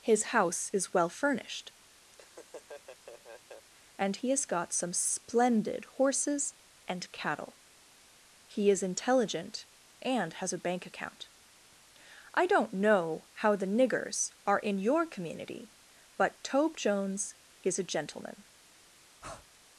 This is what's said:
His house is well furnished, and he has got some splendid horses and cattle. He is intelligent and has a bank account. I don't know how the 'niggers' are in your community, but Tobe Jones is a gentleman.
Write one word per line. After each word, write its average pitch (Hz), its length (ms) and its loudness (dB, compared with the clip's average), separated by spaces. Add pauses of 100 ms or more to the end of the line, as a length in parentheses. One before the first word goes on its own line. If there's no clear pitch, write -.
His 214 220 4
house 185 480 2
is 190 220 -2
well 175 160 4
furnished, - 640 -2 (2250)
and 196 180 0
he 247 160 -2
has 269 160 2
got 175 260 -2
some 175 200 -2
splendid 233 920 2
horses 277 720 0 (320)
and 185 240 -6
cattle. - 460 -6 (920)
He 202 240 4
is 190 140 2
intelligent 185 840 0 (340)
and 233 340 -2
has 185 180 -4
a 180 60 -4
bank 180 280 -4
account. - 420 -12 (1040)
I 349 120 4
don't 359 260 2
know 190 600 2
how 208 240 2
the 190 100 -2
'niggers' 214 640 0 (160)
are 202 140 4
in 202 180 -2
your 277 280 2
community, - 680 -10 (440)
but - 280 0
Tobe 311 320 2
Jones 196 580 -2 (300)
is 185 160 0
a 175 100 -6
gentleman. - 540 -8 (1300)